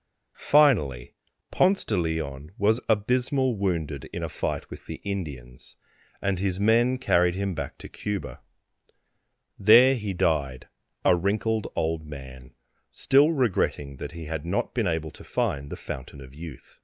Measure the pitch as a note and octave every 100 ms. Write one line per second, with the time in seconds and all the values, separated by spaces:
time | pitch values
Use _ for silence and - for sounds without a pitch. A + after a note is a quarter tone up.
0 | _ _ _ - - D3+ D3+ G#2 C#2+ B1
1 | B1+ _ _ _ _ - F#3 G3 - G2
2 | E2 D#2+ C#2+ C#2 D#2 - G2+ A2+ - G#2+
3 | G#2 B2+ B2 C#3 C3 G#2+ G2 E2+ D2+ C#2+
4 | - F2 E2 - D#2+ D2 - D#2 - E2
5 | G2 G2 D#2+ C2 A#1+ B1+ - - _ _
6 | _ _ G2 F2+ F#2+ F2+ G#2 A#2 A#2+ C3
7 | - F2+ F2+ F#2 G2 D#2 C#2+ _ D#2+ -
8 | G#2+ G2+ C#2 B1+ _ _ _ _ _ _
9 | _ _ _ _ _ - G2+ A#2 C3 C3
10 | G#2 F2+ F2+ D#2 C2+ B1+ - _ _ _
11 | F#2+ F2+ F#2+ G#2+ A2 A2 - - D#2+ E2
12 | D2+ C#2+ C2+ C2 B1+ _ _ _ _ -
13 | - C3+ D3+ D#3 A#2+ F#2+ E2 - C#2+ C2+
14 | D2 E2 D#2 D#2+ D#2+ G2+ - - G2 E2
15 | D#2 - E2 - A2+ C#2+ C#2+ - - C2+
16 | - D2 C2 C#2+ E2 C2 - -